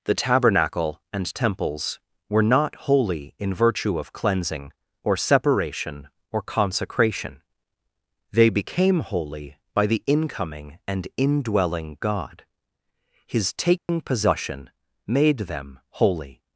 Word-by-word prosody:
The 105 - +2
tabernacle 115 - +3
and 95 -3 -4
temples 95 - -2 0.3
were 110 +1 +4
not 130 +7 +3
holy 95 - 0
in 100 -2 -3
virtue 115 +3 +2
of - - -7
cleansing, 85 -8 -2 0.3
or - - +2
separation 70 0 +1 0.2
or - - -2
consecration. 105 +2 0 0.9
They 115 +1 +7
became 175 - +2
holy 75 - -6 0.2
by 105 0 +3
the 110 0 0
incoming 90 - -2
and 95 -2 -3
indwelling 100 - 0
God. 105 -2 -4 0.8
His 105 -5 0
taking 175 -1 +1
possession 105 - -1 0.4
made 140 +4 +3
them 70 -9 -7
holy. 80 -8 -1
100 Hz, 110 wpm, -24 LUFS, 80-125 Hz, 0.9 s, They